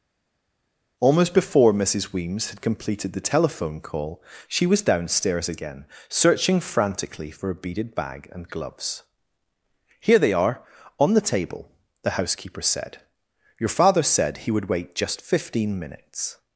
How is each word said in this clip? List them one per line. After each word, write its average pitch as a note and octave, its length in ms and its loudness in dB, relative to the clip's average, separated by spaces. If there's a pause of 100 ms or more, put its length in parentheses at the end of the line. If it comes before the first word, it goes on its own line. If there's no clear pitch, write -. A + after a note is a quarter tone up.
(1000)
Almost D#3+ 360 4
before B2+ 380 6
Missus G2+ 380 -2
Weems F#2 380 -4
had - 100 -16
completed G#2 540 -4
the F#2+ 80 -6
telephone E2+ 600 -2
call, D2+ 380 -8 (280)
she - 180 -2
was G3+ 160 2
downstairs F2 680 0
again D2 380 -10 (240)
searching F3 500 2
frantically G2 680 -2
for F#2+ 220 -6
a F2 40 -4
beaded F#2+ 380 -6
bag C#2 380 -8
and F2+ 180 -14
gloves. - 540 -10 (960)
"Here A3+ 180 6
they C3+ 160 4
are, F#2+ 300 2 (360)
on D#3+ 140 4
the A3+ 160 4
table," - 400 -4 (320)
the - 160 -2
housekeeper - 460 -6
said. - 380 -6 (580)
"Your A2+ 100 0
father F3 320 4
said E2+ 480 -2
he - 20 0
would G#2 180 -2
wait F2 260 -4
just - 260 -4
fifteen G#2+ 560 -2
minutes." - 600 -10 (200)